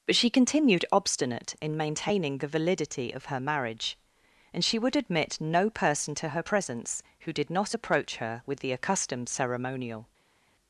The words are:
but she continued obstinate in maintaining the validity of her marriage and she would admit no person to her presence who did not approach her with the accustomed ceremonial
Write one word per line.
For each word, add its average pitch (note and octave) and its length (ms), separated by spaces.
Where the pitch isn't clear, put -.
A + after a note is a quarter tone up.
but F#3+ 100
she A#3+ 140
continued B3+ 640
obstinate - 680
in D#3 160
maintaining D3+ 640
the D3 80
validity D#3+ 640
of - 140
her C#3 140
marriage B2+ 580
and F3 120
she A3+ 140
would B3 160
admit F#3 440
no E3+ 300
person D3+ 460
to D#3+ 140
her D#3+ 140
presence - 600
who E3 120
did D3 160
not F#3+ 260
approach E3 440
her A#2 300
with C#3 140
the C3+ 120
accustomed B2 560
ceremonial B2 800